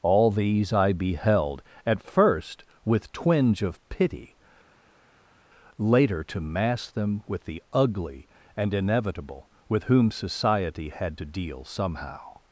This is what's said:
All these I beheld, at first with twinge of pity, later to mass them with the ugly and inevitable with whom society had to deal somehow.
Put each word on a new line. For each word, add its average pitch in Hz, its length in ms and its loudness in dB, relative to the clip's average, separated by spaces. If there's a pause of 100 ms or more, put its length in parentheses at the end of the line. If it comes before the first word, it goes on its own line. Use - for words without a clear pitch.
All 104 300 4
these 104 420 0
I 98 200 4
beheld, 87 680 0 (240)
at 113 160 0
first - 640 0 (220)
with 107 260 0
twinge 139 500 2
of 92 280 -4
pity, 135 460 -4 (1400)
later 110 460 4
to - 160 -6
mass 98 500 -2
them 104 360 -2
with 95 180 -6
the 82 180 -10 (100)
ugly 92 560 -2 (280)
and 104 180 0
inevitable 95 720 -2 (200)
with 107 160 0
whom 123 260 6
society 92 760 -2
had 80 300 -6
to 82 80 -8
deal 76 380 -8
somehow. 78 760 -8 (120)